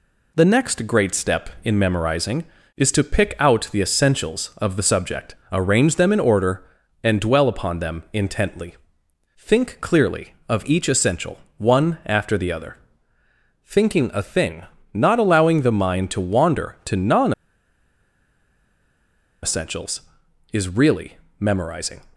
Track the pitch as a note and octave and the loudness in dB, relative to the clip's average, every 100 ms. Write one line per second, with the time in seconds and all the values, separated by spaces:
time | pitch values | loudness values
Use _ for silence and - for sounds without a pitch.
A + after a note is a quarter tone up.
0 | _ _ _ - F3 A#3+ B3+ - A2 A2+ | _ _ _ 2 4 4 0 -6 0 2
1 | G2 - - D#2+ - - A2 G#2 F#2+ F2+ | 2 -2 -2 -2 -4 -8 -2 2 2 0
2 | E2 E2 G2 C#3 E3 _ _ - C#3 - | -2 -4 -4 -6 -8 _ _ -2 0 2
3 | C#3 - G#3 - C#3+ A2+ - G#2 F#2 - | 2 2 0 2 2 2 0 -2 -2 2
4 | C#3 C#3 D#2+ D#2+ - - G#2+ F#2 - F#2+ | 2 2 -4 -8 -12 -6 -4 -2 0 0
5 | F2 C#2 - - _ F#2+ F#2+ G#2+ D#3 D#3+ | -2 -10 -12 -20 _ -4 2 4 4 4
6 | F3+ G#3+ B2 G2+ F#2 G2 - _ _ _ | 2 2 4 2 2 -4 -10 _ _ _
7 | A#2 G#2+ G#2+ C#3 C3+ - F#2+ E2+ E2+ E2+ | 0 0 2 2 2 0 -6 -4 -6 -8
8 | - G#2+ G2 - F#2+ F2 F2 - _ _ | -6 -4 -2 -2 -4 -6 -16 -16 _ _
9 | _ _ _ _ - A3+ B3 - - E3+ | _ _ _ _ 0 0 0 -8 0 2
10 | G#2 E2 - _ - A2+ - E3 D#3 C3 | 2 -2 -12 _ -4 -4 0 -2 0 0
11 | A#2 F2 - - _ _ G#2+ B2+ D#3+ D#3+ | 0 -2 -10 -14 _ _ 2 2 2 -2
12 | - G#2+ - G2+ F2+ E2 D#2+ - _ _ | -2 -4 -2 -2 -2 -4 -8 -18 _ _
13 | _ _ _ _ _ _ _ G3+ G#3+ F#3 | _ _ _ _ _ _ _ 0 2 0
14 | B2 G2+ - F#3 A#2+ E2 - _ _ G2+ | 0 -2 -2 -2 -2 -6 -20 _ _ 0
15 | D#3 A#3+ G3+ D#3+ D#3+ E3 B2 G#2 F#2 F#2 | 0 2 4 4 4 2 2 2 0 0
16 | F#2 - F2+ A2 E3+ A2 E2+ - - G2 | -2 -4 0 2 2 0 -4 -12 -6 -2
17 | G2 F#3+ C4 A#2 _ _ _ _ _ _ | 2 2 2 -2 _ _ _ _ _ _
18 | _ _ _ _ _ _ _ _ _ _ | _ _ _ _ _ _ _ _ _ _
19 | _ _ _ _ - F#2 D#2+ F2 - - | _ _ _ _ -8 -6 -6 -10 -10 -12
20 | _ _ _ _ _ G#2+ F#2 F#2+ D3+ F#2 | _ _ _ _ _ -6 -4 2 2 2
21 | - - _ _ G#2 G2 E2 E2 - C2 | -6 -20 _ _ -2 0 -4 -8 -12 -12
22 | - | -20